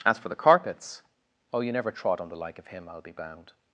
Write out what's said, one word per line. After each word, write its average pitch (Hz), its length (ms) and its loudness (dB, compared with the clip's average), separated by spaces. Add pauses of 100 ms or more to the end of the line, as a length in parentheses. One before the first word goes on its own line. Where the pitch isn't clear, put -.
As 113 140 4
for - 120 -10
the - 60 -4
carpets, - 680 4 (500)
oh, 120 60 0
you 120 120 -2
never 117 200 -2
trod 92 280 0
on 85 100 -10
the 82 60 -12
like 82 240 -12
of 90 100 -20
him, 87 200 -14
I'll 82 140 -14
be 82 100 -18
bound. 82 400 -16 (220)